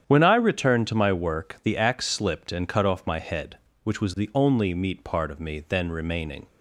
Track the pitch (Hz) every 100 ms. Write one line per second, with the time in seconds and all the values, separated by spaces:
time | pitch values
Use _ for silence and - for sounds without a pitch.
0 | _ 139 170 233 226 - 131 120 110 110
1 | 101 92 85 78 - - 110 101 113 127
2 | - - 101 78 - 85 90 107 98 90
3 | - 80 - 78 71 - _ _ 107 107
4 | 101 92 104 135 139 127 98 87 95 87
5 | - 85 78 73 80 76 - 95 87 82
6 | 82 85 80 71 - _